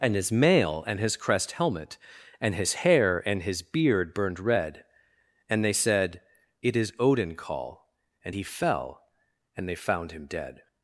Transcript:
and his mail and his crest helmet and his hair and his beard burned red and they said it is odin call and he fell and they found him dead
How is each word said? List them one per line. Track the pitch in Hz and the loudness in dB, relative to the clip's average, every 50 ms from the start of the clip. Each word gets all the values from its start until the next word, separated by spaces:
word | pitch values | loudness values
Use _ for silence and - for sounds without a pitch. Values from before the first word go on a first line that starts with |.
and | 135 120 104 | 2 2 2
his | 98 92 - | 0 0 0
mail | 110 117 139 165 190 156 101 78 78 80 - | 2 4 6 6 6 6 4 2 0 -4 -4
and | 107 107 98 | -6 -4 -2
his | 110 110 - | -2 -2 -2
crest | - - - 107 95 - - - | -2 0 0 0 0 0 -4 -4
helmet | - 170 170 104 80 76 - - _ - - - - - - - _ | -2 -2 0 0 -4 -8 -12 -16 _ -20 -20 -20 -20 -20 -20 -12 _
and | - 110 92 | -4 -2 -2
his | 90 95 - - | 0 -2 -2 -2
hair | - - 175 175 147 110 92 90 87 - | 2 4 4 6 6 6 4 2 2 0
and | 104 104 95 85 | -2 -2 -2 -2
his | 101 92 - | -4 -6 -6
beard | - _ - 160 160 147 110 95 87 80 - | -8 _ -2 2 2 4 4 2 0 -2 -2
burned | - 101 95 90 87 | -2 -2 -2 -2 -2
red | 95 113 117 101 82 78 73 - - _ _ _ _ _ _ _ _ _ _ _ _ | 0 0 0 0 0 -4 -10 -16 -20 _ _ _ _ _ _ _ _ _ _ _ _
and | - 110 107 107 | -2 0 0 2
they | 104 101 | 2 0
said | - - 113 104 98 95 87 85 - _ _ _ _ _ _ _ _ | 2 2 2 2 2 2 0 -4 -10 _ _ _ _ _ _ _ _
it | - 123 113 | -4 0 0
is | 120 110 101 - - | 0 -2 -2 -2 2
odin | 120 135 139 120 98 82 80 | 2 4 4 2 0 -4 -6
call | - - - 80 67 62 64 - - _ _ _ _ _ _ _ _ _ | -10 -8 -6 -6 -6 -6 -8 -12 -16 _ _ _ _ _ _ _ _ _
and | 90 90 | -8 -6
he | 98 | -6
fell | 92 - - - 175 170 113 69 64 65 - - _ _ _ _ _ _ _ _ _ _ _ | -8 -8 -6 -2 0 0 0 -2 -4 -8 -12 -18 _ _ _ _ _ _ _ _ _ _ _
and | - 95 90 | -8 -6 -6
they | 87 | -6
found | - - - 98 85 85 80 | -6 -2 -2 -2 -2 -2 -8
him | 80 80 73 | -12 -14 -12
dead | 69 92 82 71 65 65 - _ _ _ _ | -8 -8 -8 -8 -10 -14 -18 _ _ _ _